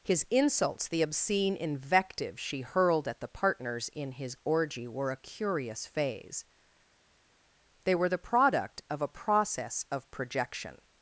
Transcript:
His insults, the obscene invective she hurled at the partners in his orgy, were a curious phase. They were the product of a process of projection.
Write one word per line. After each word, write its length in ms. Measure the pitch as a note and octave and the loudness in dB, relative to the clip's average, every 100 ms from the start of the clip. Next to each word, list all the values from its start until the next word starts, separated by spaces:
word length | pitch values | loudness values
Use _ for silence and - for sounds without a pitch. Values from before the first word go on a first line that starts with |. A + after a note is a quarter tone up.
His 220 | - F3 - | 2 0 4
insults, 580 | B3 C#4+ - D3+ - - | 4 4 2 -2 -2 -4
the 160 | E3 | 0
obscene 520 | D#3 D3+ - G3+ F#3+ | 0 0 0 2 2
invective 840 | G3 D#3+ C#3+ C3+ F#3 F#3+ - A#2 F2 | 0 -2 -4 4 4 4 -6 -6 -6
she 220 | - C3+ | -6 -6
hurled 460 | B2 F#3 F3+ D#3+ C#3 | -2 4 4 4 0
at 120 | A#2 | -6
the 80 | C3 | -10
partners 640 | - G3 - B2 A#2+ - | 0 0 0 -4 -4 -6
in 200 | D3+ C#3 | -6 -8
his 220 | C3 C3 B2 | -6 -10 -6
orgy, 440 | - D#3+ D#3 B2 A#2+ | 0 2 0 -4 -8
were 240 | A#2 C3+ | -4 -4
a 60 | C3 | -4
curious 680 | - - G#3 E3+ A#2+ A2 | -10 -6 -2 -2 -4 -8
phase. 600 | - - C#3 A2 - - - _ _ _ _ _ _ _ _ _ _ _ _ _ | -6 -2 -2 -2 -8 -10 -12 _ _ _ _ _ _ _ _ _ _ _ _ _
They 100 | - | 0
were 140 | F3+ F3 | 2 2
the 100 | F3+ | 0
product 640 | - A#3+ C4+ D#3 G2 - _ | 2 4 4 4 -2 -12 _
of 100 | D3 | -4
a 80 | C#3+ | -4
process 760 | - - G#3 G#3 - A2+ - - | -4 2 2 2 -4 -6 -8 -4
of 180 | C#3 _ | -6 _
projection. 680 | - B2 C3+ B2 - F2 B1+ _ _ | -8 -2 -2 -2 -6 -12 -14 _ _